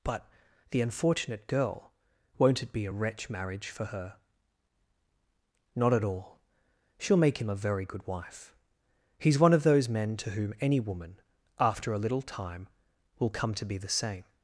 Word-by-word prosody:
"But, - - -5 0.4
the 125 - +2
unfortunate 120 -3 -1
girl! 135 -4 -2 0.5
Won't 130 0 +5
it 125 - -10
be 110 -3 -4
a 95 - -6
wretch 110 +3 -4
marriage 95 +3 -7
for 110 - -7
her?" 100 -2 -9 1.6
"Not 120 0 +4
at 115 -3 +4
all. 95 -2 -5 0.6
She'll 200 - +4
make 150 -6 +4
him 110 - -3
a 100 - -2
very 100 -1 -2
good 100 0 -12
wife. 90 -2 -10 0.6
He's 150 -2 +4
one 170 +1 +9
of 165 -3 +6
those 140 -5 +6
men 110 -1 -2
to 110 - -6
whom 105 0 -4
any 140 +1 +3
woman, 95 -5 -8 0.4
after 115 - +2
a 105 - -2
little 125 +5 -1
time, 95 -7 -10 0.5
will 120 - +1
come 110 0 -3
to 110 - -5
be 100 -1 -5
the 95 0 -10
same. 100 -4 -1
110 Hz, 170 wpm, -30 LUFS, 100-125 Hz, 1.6 s, one